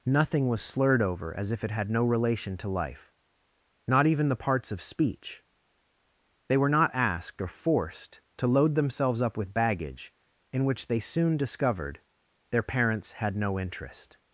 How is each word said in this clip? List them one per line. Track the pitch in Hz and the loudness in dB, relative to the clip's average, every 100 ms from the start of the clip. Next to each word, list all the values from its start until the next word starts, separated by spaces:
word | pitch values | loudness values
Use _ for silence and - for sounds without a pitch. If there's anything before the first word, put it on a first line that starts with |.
Nothing | - 143 151 147 131 | 2 2 2 2 2
was | 113 | 0
slurred | - 135 135 131 | 0 2 4 4
over | 98 87 82 | 2 0 -6
as | - 101 | -4 -2
if | 113 | -2
it | 104 | -4
had | 107 101 | -4 0
no | 113 | 2
relation | 120 117 117 117 101 92 | 2 2 2 0 -4 -6
to | 104 | -4
life | 92 76 - - _ _ _ _ _ _ _ - | -2 -2 -6 -20 _ _ _ _ _ _ _ 0
not | 131 156 | 2 4
even | 147 147 | 2 0
the | 127 | 0
parts | - 131 - | 0 0 -2
of | 101 | -4
speech! | - - 147 - - - _ _ _ _ _ _ _ _ _ _ _ | -6 0 -2 -2 -14 -18 _ _ _ _ _ _ _ _ _ _ _
They | 135 | 2
were | 139 | 4
not | 151 165 | 4 2
asked | 127 117 87 - - | 2 0 0 -6 -8
or | 92 | -8
forced | - 165 143 80 - - - _ - | -4 0 0 0 -8 -16 -18 _ -4
to | 123 | 2
load | 135 156 147 | 4 4 2
themselves | 143 - 131 117 | 0 0 -2 0
up | 123 - | -2 -2
with | 95 | -4
baggage | 107 113 95 76 65 - _ _ _ _ | 0 0 0 -6 -10 -18 _ _ _ _
in | 131 | -2
which | 135 127 - | 0 -2 -2
they | 117 | -2
soon | - 160 165 156 | 0 2 2 2
discovered | 135 - 135 92 71 71 _ _ _ _ _ | -2 0 0 0 -6 -10 _ _ _ _ _
their | 117 | -2
parents | - 127 117 110 - | 0 0 0 0 -4
had | - 107 101 | -4 -4 -2
no | 101 95 | -2 -2
interest. | 92 - 65 - - - _ | -4 -8 -12 -14 -16 -20 _